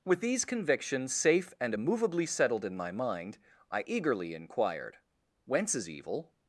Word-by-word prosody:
With 180 -2 +3
these 240 +3 +2
convictions 135 - 0
safe 180 +4 +5
and 125 -2 -1
immovably 170 - +1
settled 160 -8 +2
in 95 - -5
my 90 -1 -5
mind, 100 -4 -4 0.3
I - - -1
eagerly 85 -2 -1
inquired, 80 0 -3 0.5
"Whence - - +2
is - - -2
evil?" 75 -3 -8
130 Hz, 150 wpm, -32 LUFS, -, 0.5 s, safe